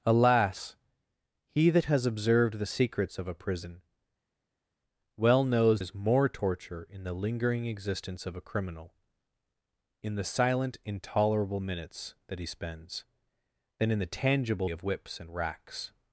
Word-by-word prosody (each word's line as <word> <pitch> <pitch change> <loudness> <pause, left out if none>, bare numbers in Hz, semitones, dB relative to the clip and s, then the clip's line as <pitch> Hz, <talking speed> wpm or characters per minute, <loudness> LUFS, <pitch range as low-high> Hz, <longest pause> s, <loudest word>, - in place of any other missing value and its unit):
Alas! 115 -4 +5 0.7
he 160 +3 +4
that 170 -1 +4
has 140 -4 +2
observed 115 0 +3
the 105 - -3
secrets 105 -3 -1
of 95 - -6
a 90 - -6
prison, 90 -1 -7 1.3
well 120 +4 +6
knows 115 -4 +4
is 95 -1 -8
more 120 +7 +4
torture 90 -5 -4
in 95 +2 -15
the 90 -1 -5
lingering 120 +5 -1
existence 95 -4 -6
of 90 - -7
a 90 - -9
criminal, 85 -5 -7 1.1
in 105 0 -4
the 100 -1 -3
silent 125 +5 +1
intolerable 105 0 0
minutes 90 -5 -7
that 95 - -7
he 90 - -7
spends, 80 0 -8 0.7
than 110 - +2
in 110 - +2
the 95 - -1
tangible 110 0 0
of 85 +2 -8
whips 95 0 -5
and 85 0 -14
racks! 80 -3 -6
105 Hz, 140 wpm, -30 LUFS, 90-120 Hz, 1.3 s, well